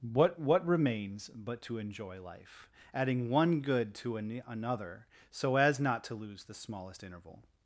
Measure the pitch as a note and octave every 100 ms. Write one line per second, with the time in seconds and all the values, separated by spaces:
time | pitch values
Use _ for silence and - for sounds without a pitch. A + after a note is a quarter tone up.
0 | A#2 A#2+ F3 F3 C#3+ F3+ E3+ F3 C#3 A2
1 | G2 G2+ - A2+ G#2+ A#2+ - A2+ G#2 G2+
2 | G2 F#2 F2+ F2 F#2 - - - - B2+
3 | C3 B2 A#2+ C3+ E3+ D#3+ C#3 B2+ A2 G2+
4 | A#2+ A2 G#2+ A#2+ - A2+ A#2 A#2+ F#2 G2
5 | - - - - C#3 C3+ C#3+ C3+ C#3 A#2
6 | - A2 G#2+ G2+ - G#2 - G#2 F#2 F#2+
7 | F#2+ F2 E2+ - - _